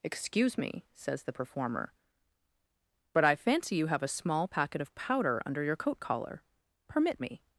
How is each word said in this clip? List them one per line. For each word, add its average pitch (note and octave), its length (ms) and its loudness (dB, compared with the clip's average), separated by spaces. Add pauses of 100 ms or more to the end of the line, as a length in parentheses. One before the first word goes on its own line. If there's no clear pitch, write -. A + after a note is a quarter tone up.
Excuse - 540 0
me," - 260 -4 (100)
says - 300 -4
the B2+ 100 -4
performer," B2 600 -4 (1200)
but D#3+ 100 6
I D3 140 6
fancy B3 400 0
you D#3+ 120 2
have D3+ 140 0
a C3+ 60 -4
small E3 400 -2
packet D3 320 -2
of - 140 -8
powder F#3+ 500 0
under C#3+ 180 -4
your D3+ 140 0
coat - 240 -2
collar. - 420 -4 (460)
Permit D#4 320 2
me!" A#3+ 220 -6 (180)